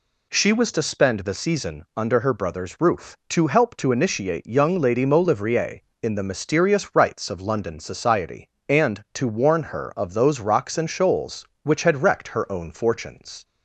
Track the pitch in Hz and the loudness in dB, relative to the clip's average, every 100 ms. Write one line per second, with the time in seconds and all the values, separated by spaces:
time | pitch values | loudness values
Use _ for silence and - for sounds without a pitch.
0 | _ _ _ - 202 220 226 - - - | _ _ _ 0 2 2 0 0 -4 2
1 | 139 107 95 95 165 165 87 76 - - | 2 2 -4 -4 -2 -2 -4 -10 -12 -6
2 | 113 123 135 113 92 90 92 - 165 104 | 0 2 2 -2 -4 -4 -10 -2 0 0
3 | - - _ - 156 202 240 - 135 120 | -8 -20 _ 0 2 2 2 0 0 2
4 | 180 - 92 82 - 120 147 190 131 120 | 0 -2 -4 -6 -2 2 2 2 2 2
5 | 135 151 180 113 104 117 85 92 _ _ | 2 2 2 0 0 0 -2 -8 _ _
6 | 113 101 98 92 - 156 190 202 - 160 | -4 -4 -4 -6 -2 0 4 2 2 2
7 | 117 - - 90 98 110 87 78 - 117 | 2 0 -10 -6 -4 -4 -4 -10 -12 -4
8 | 120 110 80 58 - _ - 143 147 101 | 0 0 -2 -12 -18 _ 0 2 2 -2
9 | - - 127 110 139 165 113 80 67 - | -10 -4 -4 2 2 2 -2 -8 -8 -6
10 | 95 101 139 135 101 110 - - 160 - | -4 2 2 2 0 0 0 -6 -6 0
11 | 185 90 65 - - _ 143 151 170 143 | 0 0 -4 -12 -18 _ -2 2 2 4
12 | 185 - - 113 - 95 82 - 117 113 | 0 0 -4 -6 -4 -6 -8 -2 0 0
13 | - - - - _ _ | -6 -16 -20 -20 _ _